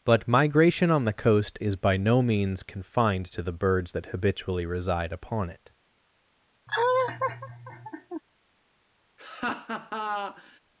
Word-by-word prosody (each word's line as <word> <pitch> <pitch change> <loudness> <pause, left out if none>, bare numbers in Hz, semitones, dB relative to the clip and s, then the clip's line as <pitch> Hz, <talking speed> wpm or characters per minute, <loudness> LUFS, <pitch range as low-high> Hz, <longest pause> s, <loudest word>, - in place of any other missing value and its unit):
But 115 -5 +4
migration 150 +7 +5
on 155 -6 +3
the 110 - +1
coast 105 -1 +2
is 105 -3 -1
by 95 +1 +2
no 115 +7 +4
means 100 -5 0
confined 100 -1 -1
to 90 - -8
the 90 - -5
birds 95 0 -1
that - - -7
habitually 90 -2 -2
reside 90 -1 -3
upon 95 +3 -5
it. - - -20
100 Hz, 100 wpm, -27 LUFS, 90-115 Hz, -, migration